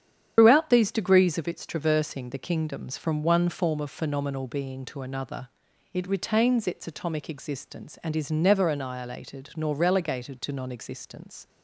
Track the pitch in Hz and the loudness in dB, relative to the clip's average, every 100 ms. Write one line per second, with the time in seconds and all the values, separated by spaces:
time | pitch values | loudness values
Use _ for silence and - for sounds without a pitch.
0 | _ _ _ - 226 294 - 240 220 - | _ _ _ 8 8 8 6 4 4 0
1 | 185 190 185 160 156 - - 160 156 156 | 6 6 6 0 -6 -8 -6 -2 2 2
2 | 151 139 123 131 - 160 156 139 127 - | 0 -6 -8 -8 -2 -2 -2 -4 -8 -4
3 | - 151 151 170 175 - 170 151 147 - | -2 0 2 4 2 0 0 0 -4 -4
4 | 151 143 143 135 131 143 135 131 131 143 | -2 -2 -2 -4 -4 -6 -6 -8 -10 -8
5 | 131 135 131 120 131 _ _ _ _ 180 | -6 -6 -6 -8 -10 _ _ _ _ -6
6 | 175 190 - 214 240 254 - - - - | -2 -4 0 2 4 2 0 -6 -12 -6
7 | 170 156 - 139 - 139 - - - - | -4 -4 -6 -10 -6 -8 -8 -14 -14 -8
8 | 165 156 143 156 180 196 175 143 131 127 | -4 -4 0 2 4 4 2 0 -4 -6
9 | 123 127 123 139 139 - 156 143 175 190 | -8 -10 -10 -14 -12 -6 -4 0 2 2
10 | 165 127 123 127 - 139 127 123 - - | 0 -4 -6 -8 -6 -6 -6 -8 -10 -12
11 | - - - - - _ | -12 -16 -16 -18 -20 _